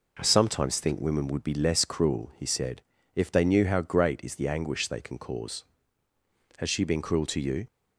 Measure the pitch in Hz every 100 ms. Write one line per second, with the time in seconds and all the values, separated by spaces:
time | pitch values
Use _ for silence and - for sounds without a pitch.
0 | _ - - 104 110 - 67 - 78 73
1 | 78 76 69 69 - 73 80 82 - -
2 | 82 60 57 - 69 - 64 64 _ _
3 | _ - 90 90 87 98 95 95 80 90
4 | 85 65 - - 69 78 78 67 - 57
5 | - 64 - 62 57 - _ _ _ _
6 | _ _ _ _ _ - 82 - 87 80
7 | - 82 76 - 69 67 120 _ _